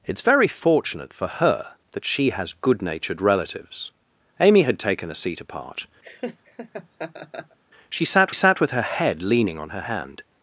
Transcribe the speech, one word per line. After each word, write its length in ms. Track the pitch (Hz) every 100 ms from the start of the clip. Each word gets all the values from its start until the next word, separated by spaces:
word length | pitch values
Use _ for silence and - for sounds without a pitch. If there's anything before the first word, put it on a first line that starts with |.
| -
It's 140 | 185
very 260 | 226 277 214
fortunate 640 | - 170 156 - 82 67
for 140 | - 87
her 400 | - 160 92 - - _
that 120 | -
she 240 | - - 135
has 220 | 98 87
good 280 | - 131 107
natured 400 | 92 80 - 82
relatives.' 720 | 98 101 80 82 78 - - _ _ _ _ _
Amy 240 | 190 208
had 160 | 135 95
taken 320 | 107 95 85
a 40 |
seat 240 | 73 92 80
apart. 460 | - 76 64 - - _ - - 247 - _ - 233 202 170 _ 165 - 151 - - _ _ _ _
She 160 | -
sat 300 | 156 196 190
sat 300 | - 190 190
with 100 | 160
her 120 | 127
head 400 | 113 - 160 80
leaning 360 | 95 120 104 80
on 120 | 78
her 100 | 95
hand. 420 | 92 107 69 69 - _